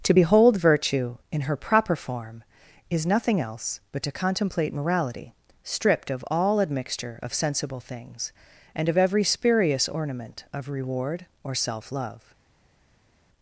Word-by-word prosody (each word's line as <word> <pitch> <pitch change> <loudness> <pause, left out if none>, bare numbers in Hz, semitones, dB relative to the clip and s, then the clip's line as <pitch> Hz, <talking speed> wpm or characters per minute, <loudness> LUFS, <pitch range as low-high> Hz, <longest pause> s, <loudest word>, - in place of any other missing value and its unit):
To 185 - +5
behold 215 +6 +8
virtue 140 -7 +3 0.2
in 150 -2 -2
her 150 +1 -2
proper 215 - +3
form 115 -4 -9 0.4
is 165 -2 -1
nothing 205 0 +2
else 110 -2 -5
but 140 - -6
to 145 - -3
contemplate 185 -4 -1
morality 150 -3 -3 0.3
stripped - - +1
of 130 -2 -4
all 190 +7 +2
admixture 125 -7 -4
of 120 - -7
sensible 145 -4 -2
things 120 -1 -9 0.4
and 160 +1 -2
of 170 +2 +2
every 195 +3 +4
spurious 200 - +3
ornament 135 -7 -7
of 140 -1 -8
reward 135 +5 -5 0.2
or 135 -2 -7
self 115 -2 -2
love. 120 -4 -7
145 Hz, 140 wpm, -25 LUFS, 125-180 Hz, 0.4 s, behold